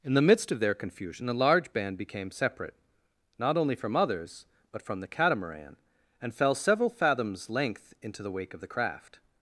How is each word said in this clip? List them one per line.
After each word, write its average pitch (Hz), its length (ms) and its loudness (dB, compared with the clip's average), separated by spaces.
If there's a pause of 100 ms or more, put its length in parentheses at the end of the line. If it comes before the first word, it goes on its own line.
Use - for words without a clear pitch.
In 131 120 0
the 139 60 6
midst 196 300 6
of 127 80 -2
their 104 140 0
confusion 98 560 -8
a 120 40 -2
large 139 400 2
band 98 240 -4
became 98 340 -10
separate, - 420 -4 (640)
not 131 180 0
only 151 200 2
from 110 200 -4
others, 107 500 -2 (260)
but 110 100 -10
from 101 180 -6
the 92 80 -8
Catamaran, 82 680 -2 (420)
and 120 140 -6
fell 139 220 4
several 220 340 2
fathoms' 120 600 0
length 120 520 -4
into 107 220 -10
the 101 80 -6
wake 92 220 -6
of 82 100 -12
the 92 60 -12
craft. - 520 -6 (240)